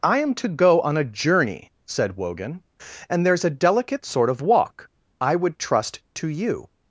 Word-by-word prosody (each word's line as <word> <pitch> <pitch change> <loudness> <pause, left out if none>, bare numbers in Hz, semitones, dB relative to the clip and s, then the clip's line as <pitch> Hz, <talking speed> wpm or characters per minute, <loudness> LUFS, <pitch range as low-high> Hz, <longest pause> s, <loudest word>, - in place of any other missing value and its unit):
"I - - +4
am 290 -2 0
to 230 +2 -3
go 175 -1 +5
on 150 +1 -1
a 155 - +2
journey," 130 - 0 0.2
said 95 -1 -2
Wogan, 115 - -8 0.5
"and 175 0 +1
there's 180 -1 +3
a 175 - +2
delicate 235 - +1
sort 120 - +1
of 130 - -6
walk - - +2 0.3
I - - +2
would 175 -2 -2
trust - - -1
to 160 - -5
you." 160 +9 -4
170 Hz, 185 wpm, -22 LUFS, 140-180 Hz, 0.5 s, go